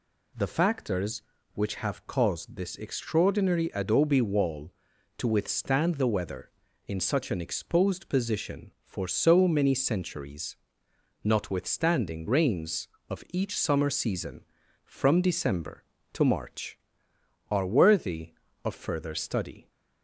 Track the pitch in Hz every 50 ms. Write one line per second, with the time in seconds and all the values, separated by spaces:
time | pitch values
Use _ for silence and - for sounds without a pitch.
0 | _ _ _ _ _ _ _ - 104 - - - 175 208 226 - - - 95 92
1 | 98 107 113 - _ _ _ _ _ _ _ 101 104 104 - - - 107 101 -
2 | _ - - 135 120 104 87 82 - - 101 95 90 - - - 107 - - -
3 | - - - 160 175 196 190 208 196 185 175 170 165 - - 101 101 95 107 131
4 | 151 147 143 131 117 101 98 104 95 85 78 73 73 85 _ _ _ _ _ _
5 | _ _ _ - - 117 110 104 - - - - - - 135 143 160 175 165 135
6 | 135 123 107 92 87 80 69 64 - _ _ _ _ _ _ _ _ - 101 95
7 | - - - 139 - - 113 90 85 - - - - _ - 175 190 202 185 -
8 | - _ - 131 120 113 110 98 - - - 71 82 - _ _ _ _ - 107
9 | 92 - - - - 160 170 185 185 180 160 151 143 139 135 - - - 113 95
10 | - - - 78 71 71 71 71 - - - _ _ _ _ _ _ _ _ _
11 | _ _ _ _ _ 107 110 107 - - 98 92 - - - - - 165 175 147
12 | 104 82 80 80 80 95 117 156 170 135 98 85 80 80 - - - _ _ _
13 | _ _ 101 - - - - 180 190 - - - - - 147 143 143 143 - -
14 | - 120 95 90 - 71 65 - - _ _ _ _ _ _ _ _ _ - -
15 | - 135 156 180 175 185 170 - - 131 101 87 78 - - - _ _ _ _
16 | _ _ - - 151 139 104 73 62 - _ - - - - _ _ _ _ _
17 | _ _ _ _ _ _ _ _ _ _ 104 98 95 92 104 131 170 202 214 165
18 | - 95 85 80 80 - _ _ _ _ _ _ _ 110 - - - - 87 80
19 | 78 82 78 - - - - 120 92 90 - - - _ _ _ _ _ _ _